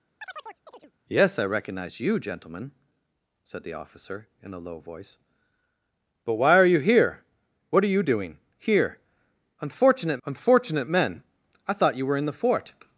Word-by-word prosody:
"Yes, 195 -2 +2
I - - -1
recognize 95 -4 -7
you, - - -1
gentlemen," 90 - -12 0.7
said - - -15
the - - -11
officer, 100 +2 -15
in 100 - -16
a 90 - -12
low 85 -1 -13
voice. 80 +1 -18 1.1
"But 115 - -2
why 145 - +5
are 190 - +8
you 175 -3 +4
here 225 +9 +2 0.5
what 195 - +3
are 200 -2 0
you 200 - +2
doing, 95 - -3 0.2
here? - - 0 0.6
Unfortunate 165 - +1
unfortunate 155 - +1
men! 170 - -1 0.4
I - - -2
thought - - +1
you 130 +1 -5
were 140 +1 -1
in 145 +1 -3
the 150 - -4
fort." 240 - -2
140 Hz, 150 wpm, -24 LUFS, -, 1.1 s, are